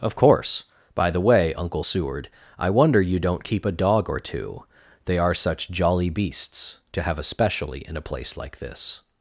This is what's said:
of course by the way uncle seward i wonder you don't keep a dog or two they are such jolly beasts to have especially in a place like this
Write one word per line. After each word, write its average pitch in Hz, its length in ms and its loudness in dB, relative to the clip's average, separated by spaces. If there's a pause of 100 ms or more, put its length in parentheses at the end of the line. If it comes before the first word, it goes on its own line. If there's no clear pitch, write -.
of 117 140 -4
course - 480 4 (320)
by 87 160 2
the 90 100 0
way 92 320 4
uncle 82 300 -4
seward 71 480 -2 (300)
i 92 120 0
wonder 123 300 6
you 92 180 0
don't 87 260 0
keep - 220 -4
a 104 60 0
dog 98 380 2
or 69 100 -4
two - 440 -8 (420)
they 90 140 0
are 85 160 2
such - 360 -2
jolly 87 380 2
beasts - 680 -4 (140)
to 85 100 -4
have 80 160 -2
especially 73 680 -2
in 80 100 -8
a 76 40 -6
place - 360 -8
like - 220 -12
this - 420 -8 (200)